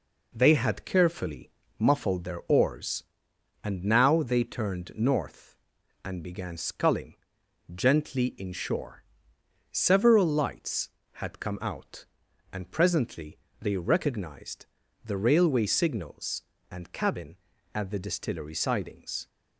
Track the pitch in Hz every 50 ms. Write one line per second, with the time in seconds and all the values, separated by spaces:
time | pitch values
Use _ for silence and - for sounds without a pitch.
0 | _ _ _ _ _ _ - 110 123 151 160 123 113 120 101 - - - - 185
1 | 175 165 - - - 87 73 64 - _ _ _ _ _ _ _ 107 127 143 -
2 | - 104 95 92 85 90 87 - - - 151 135 107 76 64 62 - - - -
3 | _ _ _ _ _ _ _ _ _ _ _ _ - 107 101 90 87 101 110 117
4 | 127 139 156 165 147 117 123 123 117 - - - 107 101 92 90 87 - - 104
5 | 110 135 139 98 76 - - - - - _ _ _ _ _ _ _ _ _ _
6 | - 98 95 90 82 90 90 95 92 90 85 82 - - - - - 165 123 85
7 | 71 78 - _ _ _ _ _ _ _ _ _ _ - 90 90 - 127 143 151
8 | 147 - - 131 123 127 - - 98 92 90 - - - 120 - 64 - - -
9 | _ _ _ _ _ _ _ _ _ _ _ _ _ _ - - - - 185 196
10 | 220 240 226 214 180 160 147 151 139 87 60 - _ - - - - - _ _
11 | _ _ _ - 98 92 - _ - 107 104 - 113 107 82 69 - _ - -
12 | - _ _ _ _ _ _ _ _ _ - 95 90 - - - 170 185 175 156
13 | 120 - - - 78 78 - _ _ _ _ _ 107 104 101 92 85 104 151 180
14 | - 147 123 107 90 78 71 - - - - _ - _ _ _ _ _ _ _
15 | - 107 101 98 101 120 147 170 180 160 131 120 110 98 - - 175 160 135 101
16 | 82 71 - _ - - - - _ _ _ _ _ _ - 90 87 - - -
17 | 208 202 139 98 82 73 85 _ _ _ _ _ _ _ _ 107 104 95 104 98
18 | 92 98 - - - - 92 82 76 76 80 - - 135 123 107 87 - - -
19 | - - - - - _ _ _ _ _ _